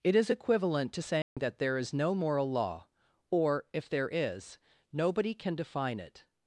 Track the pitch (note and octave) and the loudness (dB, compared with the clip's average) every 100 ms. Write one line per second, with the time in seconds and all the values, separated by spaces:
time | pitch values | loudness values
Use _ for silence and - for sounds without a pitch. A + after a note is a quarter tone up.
0 | F3+ G#3 A3+ B3 - A3+ F3+ D3 B2+ - | 6 4 4 0 2 2 2 0 -2 -6
1 | - D#3+ - - B2+ - C3+ C3 B2 C#3+ | -2 -2 -2 -4 -4 -2 0 0 -2 -2
2 | D#3 G3 D#3 C#3+ C#3 B2+ G2+ E2 - _ | 0 0 0 0 0 0 -2 -4 -14 _
3 | _ _ _ F3 D#3 C#3+ - D#3+ - D3 | _ _ _ 2 4 2 -2 -8 -2 -2
4 | C3+ E3+ B2+ F#2 - - _ _ _ D3 | 0 0 -2 -4 -12 -20 _ _ _ -2
5 | E3+ F#3 G#3+ A3 F#3+ E3 D#3+ C#3+ C3+ A2 | 0 0 -2 -4 -6 -4 -4 -2 -2 -4
6 | E2+ - _ _ | -10 -18 _ _